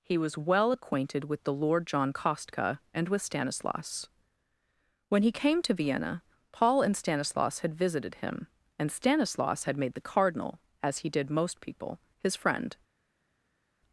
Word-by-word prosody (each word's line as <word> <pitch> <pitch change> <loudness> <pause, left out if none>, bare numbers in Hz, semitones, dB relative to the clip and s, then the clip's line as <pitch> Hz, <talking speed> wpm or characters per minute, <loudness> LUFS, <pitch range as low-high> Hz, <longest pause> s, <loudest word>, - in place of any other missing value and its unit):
He 180 - 0
was 155 -2 -1
well 185 +9 +4
acquainted 145 - -1
with 150 0 -5
the 145 - 0
Lord 155 +4 +2
John 140 -3 +1
Kostka 150 0 -2
and 165 +2 -1
with 200 -1 +1
Stanislaus. - - -3 1.0
When 205 0 +5
he 230 - +6
came 300 +8 +3
to 240 - +3
Vienna, 155 +2 -1 0.3
Paul 245 +4 +5
and 205 -7 +3
Stanislaus 145 -6 0
had 170 -2 -2
visited 170 -4 -1
him, - - -7 0.3
and 150 0 -1
Stanislaus 265 - +2
had - - -1
made 130 -3 -1
the - - -10
Cardinal, 190 -3 +1 0.2
as 140 -1 -1
he 160 - -4
did 145 -2 -1
most 160 +4 0
people, - - -10 0.2
his - - +1
friend. - - -1
165 Hz, 155 wpm, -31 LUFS, 150-205 Hz, 1.0 s, he